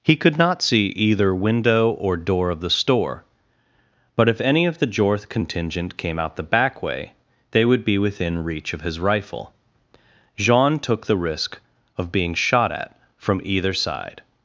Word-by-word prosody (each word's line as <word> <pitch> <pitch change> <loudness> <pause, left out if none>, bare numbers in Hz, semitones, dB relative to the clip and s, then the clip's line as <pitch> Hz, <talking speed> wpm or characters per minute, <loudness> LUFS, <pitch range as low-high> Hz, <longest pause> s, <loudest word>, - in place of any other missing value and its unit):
He 160 - +6
could 155 0 +3
not 175 +1 +3
see 110 -5 +4
either 100 -1 +2
window 115 +3 +3
or 95 -5 -2
door 90 +1 -1
of 85 -2 -5
the 90 -1 -4
store, - - +1 0.9
but 115 -1 +4
if 115 -1 +2
any 150 +6 +4
of 170 -1 -2
the 145 - +2
Jorth 105 -1 0
contingent 85 -5 -5
came 85 -2 -5
out 80 -2 -5
the - - -9
back - - +2
way - - -6 0.4
they 110 0 +4
would 125 -2 +3
be 105 -2 +2
within 90 -5 -2
reach 80 -2 -6
of - - -8
his 80 0 -6
rifle. 100 +2 -2 0.8
Jean 125 +8 +4
took 115 -5 -3
the 105 0 +1
risk 80 -4 -4 0.4
of 90 -1 -6
being 90 -3 -1
shot 85 - +3
at - - -9 0.2
from 95 -2 -2
either 95 -1 -1
side. 95 - -4
100 Hz, 175 wpm, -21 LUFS, 90-115 Hz, 0.9 s, He